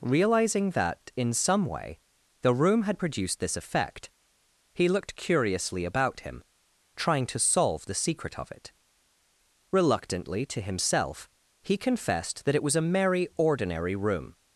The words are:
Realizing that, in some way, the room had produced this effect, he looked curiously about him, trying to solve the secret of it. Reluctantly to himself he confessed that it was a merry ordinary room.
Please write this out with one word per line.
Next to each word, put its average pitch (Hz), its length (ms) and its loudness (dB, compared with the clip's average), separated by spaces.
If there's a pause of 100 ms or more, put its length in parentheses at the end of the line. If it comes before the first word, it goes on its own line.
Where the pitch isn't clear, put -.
Realizing 202 680 2
that, 87 440 -2
in 120 180 0
some 190 320 2
way, 62 340 -8 (420)
the 123 120 6
room 190 300 4
had 202 160 -2
produced 104 420 -2
this - 180 -4
effect, - 540 -4 (600)
he 175 160 2
looked - 280 -2
curiously 98 680 0
about 123 360 -2
him, 64 220 -12 (520)
trying 143 320 0
to - 120 -6
solve 110 480 0
the 95 80 -6
secret - 440 -4
of - 120 -10
it. - 200 -18 (1000)
Reluctantly 117 760 2
to - 160 -6
himself 92 680 -2 (380)
he 196 100 2
confessed - 680 -2
that 143 100 2
it 143 80 2
was 147 140 0
a 160 40 4
merry 180 540 0
ordinary 98 600 0
room. 98 400 -2 (180)